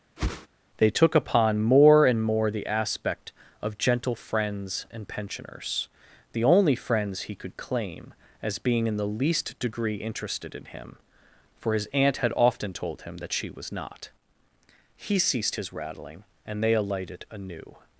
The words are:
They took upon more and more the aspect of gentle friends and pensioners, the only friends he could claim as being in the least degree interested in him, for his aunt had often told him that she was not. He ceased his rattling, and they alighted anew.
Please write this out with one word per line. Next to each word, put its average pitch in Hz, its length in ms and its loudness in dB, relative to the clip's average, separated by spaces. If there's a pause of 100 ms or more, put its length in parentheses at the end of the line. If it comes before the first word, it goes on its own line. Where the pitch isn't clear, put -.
(800)
They 110 100 8
took - 260 4
upon 110 460 4
more 147 440 8
and 117 180 2
more 110 280 2
the 104 160 -4
aspect - 640 -4 (300)
of 107 160 -4
gentle 123 380 0
friends 104 760 -4
and 110 160 -8
pensioners, - 800 -8 (460)
the 113 100 0
only 165 320 6
friends 104 480 -2
he 107 120 -8
could - 220 -10
claim 104 560 -6 (280)
as 107 180 -4
being 117 280 2
in 107 100 0
the 104 100 0
least 123 520 -2
degree 110 360 -2
interested 101 600 -8
in - 100 -12
him, - 320 -14 (600)
for 110 160 -2
his 101 180 -2
aunt 139 240 2
had 120 180 -2
often 120 380 2
told 82 300 -6
him 87 160 -10
that 85 140 -8
she - 160 -4
was - 220 -12
not. - 380 -10 (880)
He 202 220 -2
ceased - 360 -2
his 98 180 -6
rattling, 78 520 -10 (220)
and 107 160 -4
they 113 100 4
alighted 98 580 -2
anew. 95 500 -12 (180)